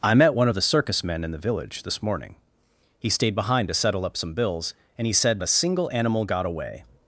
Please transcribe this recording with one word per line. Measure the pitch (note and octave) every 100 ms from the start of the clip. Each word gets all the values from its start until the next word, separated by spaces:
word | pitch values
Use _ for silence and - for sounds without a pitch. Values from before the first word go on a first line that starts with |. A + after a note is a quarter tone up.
"I | G#2+
met | A#2 D#3
one | A#2+ A#2+
of |
the | G2
circus | - D#3 - -
men | F2 E2 E2
in |
the | D#2+
village | G2+ E2+ A1+ -
this | - -
morning. | G#2+ F2+ - - _ _ _ _ _ _
He | A2+
stayed | - A2+ G2+
behind | G2+ B2+ F2+
to |
settle | E2+ A2 G2 F#2
up | -
some | E2+
bills, | E2+ A2+ E2 E2+ - _ -
and | A#2
he |
said | G#2 B2 G#2+
a | A2
single | - F3 F3+ E3
animal | B2 A2+ A2+
got | G#2+ F#2 F2+
away. | E2 B1 G1+ - _